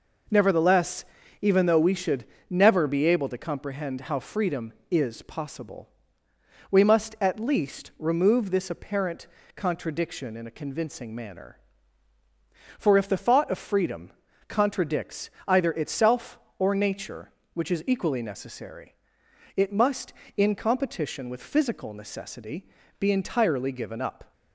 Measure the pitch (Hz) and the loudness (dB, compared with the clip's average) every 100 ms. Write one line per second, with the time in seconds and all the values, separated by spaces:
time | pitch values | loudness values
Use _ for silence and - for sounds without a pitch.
0 | _ _ _ 208 190 165 170 190 170 - | _ _ _ 4 4 4 4 4 2 -6
1 | - _ - _ 208 185 180 160 165 190 | -12 _ -20 _ 2 4 6 4 4 2
2 | - 135 - _ _ 180 202 190 147 139 | -2 -2 -4 _ _ 6 6 6 0 2
3 | 156 175 135 123 - 139 143 135 147 131 | 2 2 0 -6 -6 -6 -6 -8 -6 -6
4 | 135 143 - 208 202 139 113 _ _ 170 | -4 -6 -4 -2 0 0 -6 _ _ 0
5 | 131 113 - - 151 - 107 90 - _ | 0 -4 -10 -8 -8 -10 -12 -14 -16 _
6 | _ _ _ _ _ _ - 190 202 220 | _ _ _ _ _ _ 2 6 8 6
7 | - - 190 214 233 262 135 - - _ | 2 -2 -2 0 0 0 0 -8 -16 _
8 | 156 165 190 240 202 185 - 175 - 202 | -2 2 4 4 2 -2 -2 -10 -4 -4
9 | 185 165 - _ - - 185 170 170 151 | -2 -6 -14 _ -20 -4 -4 -2 -4 -4
10 | 165 - 123 110 117 - 143 139 156 - | -4 -6 -10 -8 -12 -8 -8 -4 -6 -8
11 | 117 113 110 85 65 - _ _ _ _ | -10 -8 -10 -12 -18 -20 _ _ _ _
12 | _ _ _ _ _ _ - - 208 196 | _ _ _ _ _ _ -20 -2 4 4
13 | 196 185 - 262 294 196 - 202 160 90 | 4 0 4 4 4 -6 0 0 0 -4
14 | 87 _ _ _ _ - 208 202 151 143 | -12 _ _ _ _ 0 0 0 -2 -2
15 | - - - _ - 185 170 160 151 - | -4 -12 -12 _ 2 2 4 -2 -4 2
16 | 220 240 - - _ _ 196 196 202 196 | 4 4 -2 -20 _ _ 0 2 0 -2
17 | - 82 - _ _ 165 156 170 - 254 | -10 -12 -14 _ _ -8 -2 -2 0 0
18 | 165 127 113 98 113 - 101 82 80 _ | 0 -2 -6 -10 -14 -12 -12 -12 -18 _
19 | _ _ _ _ - - 196 202 262 262 | _ _ _ _ -8 -2 0 2 2 0
20 | - - - - 208 208 220 254 269 - | -10 -16 -10 0 0 2 0 0 -2 -4
21 | 147 - 123 123 - - 160 - 117 104 | -6 -6 -10 -10 -2 0 0 -4 -8 -10
22 | 104 - 101 - 107 156 _ _ _ _ | -10 -10 -10 -12 -10 -10 _ _ _ _
23 | 196 196 180 247 214 135 135 127 101 113 | 0 0 0 2 2 2 -2 -4 -6 -4
24 | 127 - - _ _ | -6 -8 -20 _ _